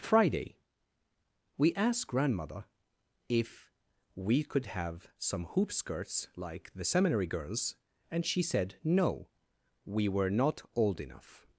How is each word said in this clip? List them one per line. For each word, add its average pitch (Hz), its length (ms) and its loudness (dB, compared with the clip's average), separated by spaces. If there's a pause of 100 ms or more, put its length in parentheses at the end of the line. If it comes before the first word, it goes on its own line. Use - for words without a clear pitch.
Friday. 135 560 2 (1000)
We 160 180 4
asked 233 320 0
Grandmother 101 580 -2 (640)
if - 400 0 (460)
we 110 280 2
could 139 220 -2
have 85 420 -6 (100)
some 87 360 -4
hoop 208 180 2
skirts - 640 -6
like 85 380 -10
the 92 100 -6
seminary 151 420 2
girls 82 520 -4 (340)
and 170 140 -2
she - 180 0
said 95 400 -2
no, 156 460 0 (560)
we 104 220 2
were 95 220 2
not 123 320 2 (140)
old 107 260 2
enough. - 460 -14 (120)